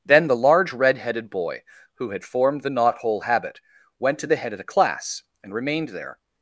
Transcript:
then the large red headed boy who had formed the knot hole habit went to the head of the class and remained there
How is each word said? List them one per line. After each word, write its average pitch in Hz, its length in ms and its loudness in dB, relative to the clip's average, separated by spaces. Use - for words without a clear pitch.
then 156 220 6
the 131 80 4
large 151 380 4
red 131 240 2
headed 113 320 -6
boy 80 340 -4
who 120 160 -6
had 98 120 -8
formed 135 380 0
the 139 80 -6
knot 120 300 2
hole 107 260 -2
habit 113 380 -2
went 139 220 0
to 156 60 -8
the 151 100 2
head 131 160 -8
of 92 60 -10
the 92 60 -14
class - 580 -2
and 98 100 -16
remained 143 380 -6
there 73 280 -12